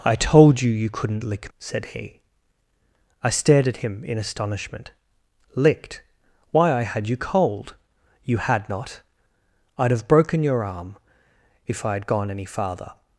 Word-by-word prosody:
"I 115 - +3
told 150 0 +7
you 120 - +2
you 110 0 -2
couldn't 110 +1 -5
lick," 105 -4 -8
said - - -7
he. - - -13 1.0
I - - +1
stared 140 -3 +4
at 120 - -4
him 110 -3 -7
in 115 -2 -6
astonishment. 105 -2 -7 0.6
"Licked? - - +1 0.5
Why, 165 +1 +4
I 120 - 0
had 110 0 -5
you 125 - -1
cold!" 165 - -1 0.5
"You - - -1
had - - -1
not." - - -9 0.8
"I'd 125 -1 +1
have 115 -2 -3
broken 155 +1 +4
your 130 -6 0
arm, 95 0 -11 0.7
if - - -6
I 105 -2 -2
had 100 +1 -7
gone 100 -1 -2
any 100 0 -9
farther." 95 -2 -7
110 Hz, 155 wpm, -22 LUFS, 100-130 Hz, 1.0 s, told